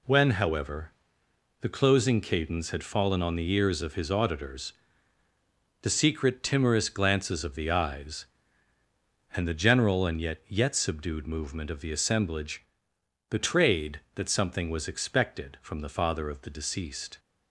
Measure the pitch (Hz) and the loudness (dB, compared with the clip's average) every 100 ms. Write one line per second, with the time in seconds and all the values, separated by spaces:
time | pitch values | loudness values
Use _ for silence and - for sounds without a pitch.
0 | - 139 143 98 95 78 76 76 80 _ | 4 6 6 4 2 0 -4 -8 -10 _
1 | _ _ _ _ _ _ - - 135 135 | _ _ _ _ _ _ -6 2 6 6
2 | 113 113 - 92 78 82 82 85 - 107 | 6 2 2 -2 0 -4 -4 -8 -4 0
3 | 98 92 85 85 85 101 101 76 78 - | 2 2 0 -2 0 2 2 0 -4 -6
4 | 78 98 113 71 69 65 - _ _ _ | -2 0 0 -2 -8 -12 -14 _ _ _
5 | _ _ _ _ _ _ _ _ 113 - | _ _ _ _ _ _ _ _ -4 2
6 | 156 151 131 127 - 139 123 113 - - | 2 4 0 0 -2 2 4 2 0 0
7 | 98 98 - 82 82 73 78 87 76 69 | 2 2 0 -4 -4 -4 0 0 0 -4
8 | 71 - - _ _ _ _ _ _ _ | -12 -14 -16 _ _ _ _ _ _ _
9 | _ _ _ - 85 78 104 127 110 92 | _ _ _ -4 -2 4 6 6 6 4
10 | 90 80 82 80 _ 98 135 - - 78 | 0 0 -4 -6 _ 0 0 0 -2 -4
11 | 85 78 78 80 76 78 76 73 82 76 | -4 -6 -4 -6 -6 -8 -8 -8 -6 -4
12 | - 110 92 80 76 - _ _ _ _ | 0 2 0 -4 -6 -12 _ _ _ _
13 | _ _ _ 110 - 170 156 87 78 76 | _ _ _ -4 0 2 4 2 -2 -10
14 | _ - 92 - 92 92 85 82 - - | _ -8 -2 0 0 -2 -2 -4 -6 -8
15 | - 135 120 - 69 - - 78 76 - | -2 0 0 -4 -12 -16 -10 -8 -6 -2
16 | 85 78 76 71 - 76 - - 82 - | 0 0 -4 -8 -12 -8 -6 -6 -8 -10
17 | - - _ _ _ | -14 -16 _ _ _